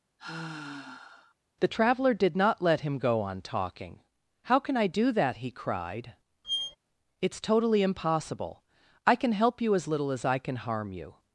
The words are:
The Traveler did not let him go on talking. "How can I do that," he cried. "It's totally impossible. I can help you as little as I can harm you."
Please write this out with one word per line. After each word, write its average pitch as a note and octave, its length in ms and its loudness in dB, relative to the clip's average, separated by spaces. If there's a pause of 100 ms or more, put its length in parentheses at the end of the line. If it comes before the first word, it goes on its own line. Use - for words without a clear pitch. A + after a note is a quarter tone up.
(1600)
The F#3 80 2
Traveler B3+ 460 2
did F3+ 240 2
not G3+ 240 2
let E3 200 4
him C#3+ 160 -2
go A#2 220 2
on F#2+ 220 -4
talking. F#2 580 -6 (440)
"How B3+ 160 2
can C4+ 180 -2
I G#3+ 100 2
do A3+ 240 2
that," C#3 260 0
he B2 140 -8
cried. G#2 640 -6 (1080)
"It's - 200 -4
totally A3 420 4
impossible. D#3+ 800 -2 (460)
I A#3 80 6
can A#3+ 160 0
help A3 280 2
you A3 140 2
as F3+ 140 0
little C#3+ 240 0
as B2+ 120 -4
I C3 140 2
can C3 200 -6
harm A2 340 -6
you." E2 240 -12 (180)